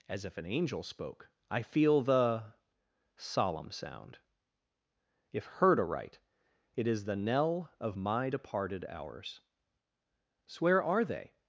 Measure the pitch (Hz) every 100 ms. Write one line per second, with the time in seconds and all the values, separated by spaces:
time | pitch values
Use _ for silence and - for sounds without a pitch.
0 | - 98 98 85 82 123 175 87 - -
1 | 73 - - _ _ 113 113 156 151 147
2 | 127 131 120 113 107 _ _ _ _ _
3 | _ _ - - 95 80 - - 71 57
4 | 52 - _ _ _ _ _ _ _ _
5 | _ _ _ - - - 190 139 85 71
6 | 52 - _ _ _ _ _ - 117 110
7 | 101 98 104 131 160 175 170 _ 113 95
8 | 98 113 131 135 - 104 95 95 - 82
9 | 73 60 - - _ _ _ _ _ _
10 | _ _ _ _ _ - 170 185 135 202
11 | 185 85 - _